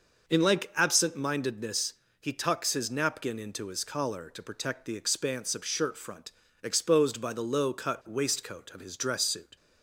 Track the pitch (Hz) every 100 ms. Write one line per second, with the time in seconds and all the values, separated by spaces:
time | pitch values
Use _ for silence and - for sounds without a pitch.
0 | _ _ _ 165 175 190 - - 170 -
1 | 165 - 139 143 131 107 110 107 - -
2 | _ _ 147 131 165 160 - 143 113 131
3 | 156 - 127 113 107 101 101 92 - 147
4 | 135 98 80 - 104 101 135 - - 107
5 | - - 139 127 - 113 - - 147 -
6 | - 90 - _ _ _ 113 - - 156
7 | 143 113 117 117 117 143 135 123 143 120
8 | - 117 139 - - 90 - 95 95 87
9 | 127 117 - 90 - - _ _